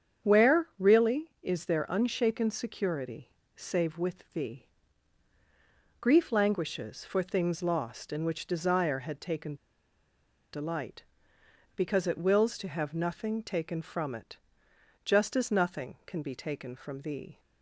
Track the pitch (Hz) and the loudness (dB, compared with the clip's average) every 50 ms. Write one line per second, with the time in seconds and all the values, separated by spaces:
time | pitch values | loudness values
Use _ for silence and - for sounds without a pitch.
0 | _ _ _ _ _ 208 202 214 226 254 302 339 320 _ _ - 185 196 214 226 | _ _ _ _ _ 6 8 8 8 8 6 4 2 _ _ 2 6 8 8 8
1 | 233 220 247 294 320 _ _ _ - - 180 160 - - 170 156 - - - 202 | 6 4 2 -2 -4 _ _ _ -2 -2 -2 -2 0 0 0 0 2 0 0 0
2 | 240 240 - - 247 226 226 - 226 220 208 - - 220 - - 202 185 165 143 | 0 0 0 0 0 0 2 2 -2 -2 -2 -4 -8 -8 -4 -2 -2 -2 -2 -2
3 | 131 131 113 - 131 _ _ _ _ _ _ - - - - 180 170 160 156 165 | -4 -6 -8 -12 -14 _ _ _ _ _ _ -18 -10 -2 0 0 0 0 -2 -2
4 | 175 180 180 - - _ _ 170 143 110 120 139 _ _ _ _ _ _ _ _ | -4 -4 -4 -8 -20 _ _ -4 -4 -4 -6 -12 _ _ _ _ _ _ _ _
5 | _ _ _ _ _ _ _ _ _ _ _ _ _ _ _ _ _ _ _ _ | _ _ _ _ _ _ _ _ _ _ _ _ _ _ _ _ _ _ _ _
6 | - 233 285 339 - - 233 214 202 208 208 190 156 - - - 117 110 - - | 2 6 6 6 4 4 2 2 4 2 2 0 -4 -6 -6 -8 -10 -10 -12 -14
7 | - - - 190 180 185 - 190 175 175 170 - 185 175 170 156 123 113 - - | -16 -2 -2 -2 -2 0 0 0 2 0 -2 -2 -2 0 0 0 -2 -4 -8 -14
8 | - - 147 151 160 165 160 - - - 180 165 165 185 180 185 180 160 135 131 | -10 -8 -6 -4 -2 -2 -4 -4 -4 -6 -6 -2 0 0 2 2 2 0 -2 -2
9 | 123 156 147 - - - 165 156 - 156 147 - _ _ _ _ _ _ _ _ | -4 -8 -10 -8 -6 -6 -6 -6 -6 -10 -10 -10 _ _ _ _ _ _ _ _
10 | _ _ _ _ _ _ _ _ _ _ - 147 151 160 170 156 127 - - - | _ _ _ _ _ _ _ _ _ _ -10 -8 -6 -4 -4 -4 -6 -8 -12 -18
11 | _ _ _ _ _ _ _ _ _ - _ _ _ _ _ - 185 - 208 190 | _ _ _ _ _ _ _ _ _ -20 _ _ _ _ _ -4 -2 2 2 0
12 | 175 175 170 - 170 185 196 208 220 233 - - - 175 135 180 151 143 160 165 | 2 0 -4 0 2 4 4 4 4 2 0 -8 -10 -8 -4 -4 -4 -4 -2 -2
13 | 170 175 175 - - 220 220 226 220 - - 170 160 - 175 160 160 - - 180 | -2 -2 -4 -4 -6 -4 -4 -4 -6 -4 -4 -4 -4 -4 -6 -8 -8 -6 -6 -4
14 | 156 139 123 110 - _ - _ _ _ _ _ _ _ _ _ _ _ _ _ | -4 -4 -6 -10 -12 _ -20 _ _ _ _ _ _ _ _ _ _ _ _ _
15 | _ - 202 202 208 - - 262 240 - 214 196 175 180 - 156 127 135 - _ | _ 2 2 2 2 2 -2 -2 -2 2 2 2 2 0 -2 -10 -10 -10 -12 _
16 | _ - - 165 143 143 127 - - 160 147 139 - 127 127 - - - 139 139 | _ -8 -8 -6 -6 -6 -8 -6 -6 -8 -8 -6 -8 -12 -12 -10 -10 -12 -12 -8
17 | 139 156 147 135 - - - _ _ _ _ _ | -8 -8 -8 -8 -10 -14 -18 _ _ _ _ _